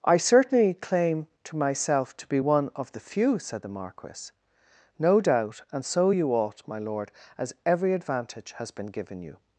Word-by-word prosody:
"I 170 - +6
certainly 240 - +6
claim 170 -3 -1 0.2
to - - -13
myself 140 -2 0
to - - -14
be 140 - +1
one 145 0 +2
of 135 -2 -8
the - - -12
few," 235 +4 +1
said 110 - -9
the 105 - -11
Marquis. 95 -2 -12 0.7
"No 185 +7 +5
doubt; 110 - 0
and 135 -3 -6
so 180 +4 +3
you 165 -11 +2
ought, 105 -2 -3
my 110 - -8
lord, 105 -1 -7 0.2
as 125 +2 -6
every 180 +2 +2
advantage 130 - -5
has 115 -1 -9
been 100 - -10
given 100 -3 -10
you. 80 -5 -15
140 Hz, 180 wpm, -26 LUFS, 110-175 Hz, 0.7 s, I